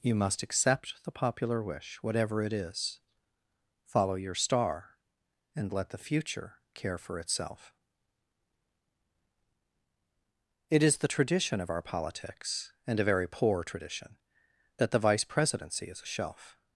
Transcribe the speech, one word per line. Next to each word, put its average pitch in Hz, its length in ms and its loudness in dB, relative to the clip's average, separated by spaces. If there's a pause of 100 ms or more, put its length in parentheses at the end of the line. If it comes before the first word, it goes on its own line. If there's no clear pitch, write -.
You 120 140 2
must 101 260 2
accept - 640 0
the - 80 -8
popular 117 500 -2
wish, 87 400 -8
whatever 107 400 0
it 107 100 -2
is, 92 500 -6 (840)
follow 95 300 2
your 95 180 -6
star, 92 640 0 (580)
and 98 160 -4
let 95 200 -4
the - 60 -12
future - 640 -6 (120)
care 90 240 -6
for 90 220 -8
itself. - 540 -6 (3000)
It 151 100 8
is 151 160 6
the 147 100 0
tradition 143 540 2
of 87 80 -4
our 85 120 -2
politics, - 920 -6 (140)
and 113 120 2
a 107 40 4
very 95 240 4
poor 98 360 2
tradition, - 540 -10 (600)
that 120 140 2
the 120 80 4
Vice 107 240 6
Presidency - 640 -2
is 90 140 -14
a - 40 -20
shelf. - 520 -6 (180)